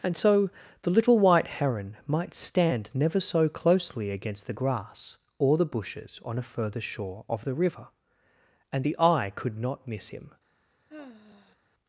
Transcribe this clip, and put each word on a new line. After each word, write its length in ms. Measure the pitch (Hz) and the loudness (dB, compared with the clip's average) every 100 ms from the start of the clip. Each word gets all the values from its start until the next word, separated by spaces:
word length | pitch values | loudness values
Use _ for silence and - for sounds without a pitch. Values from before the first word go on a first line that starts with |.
And 140 | 190 175 | -2 2
so 320 | 214 208 196 - - _ | 4 4 2 -4 -20 _
the 80 | - | 2
little 300 | 185 226 233 | 2 6 6
white 280 | 190 175 - | 8 6 2
heron 500 | - 143 113 98 110 - | -2 0 0 -6 -10 -2
might 260 | 156 180 | -2 -2
stand 580 | - - - 170 120 101 | -6 -2 2 2 0 -4
never 260 | 131 156 196 | 0 0 0
so 280 | - 165 160 | 0 2 2
closely 600 | - 160 185 - 123 101 | 2 2 2 2 -6 -4
against 380 | 98 110 104 - | -4 -6 -8 -8
the 60 | |
grass 680 | 104 131 117 101 - - - _ _ | -4 -2 -2 -6 -16 -18 -18 _ _
or 180 | 139 160 | 2 2
the 80 | |
bushes 560 | 165 113 98 - - - | 2 -2 -6 -12 -14 -14
on 140 | - 117 | -8 -8
a 40 | |
further 380 | 120 - 107 110 | -6 -6 -6 -6
shore 440 | - - 98 95 - | -8 -8 -8 -10 -6
of 160 | 110 | -6
the 100 | 135 | -4
river, 340 | 131 180 - - _ _ _ _ _ _ _ _ | -2 -2 -2 -20 _ _ _ _ _ _ _ _
and 120 | 139 | -2
the 120 | 139 160 | -2 2
eye 320 | 165 156 101 | 4 4 0
could 220 | - 131 110 | -4 -6 -4
not 300 | 123 135 127 | -4 -6 -8
miss 220 | 107 - | -8 -8
him. 260 | - - _ _ _ _ _ _ 302 269 214 214 202 196 185 _ _ | -10 -16 _ _ _ _ _ _ -20 -18 -20 -20 -20 _ _ _ _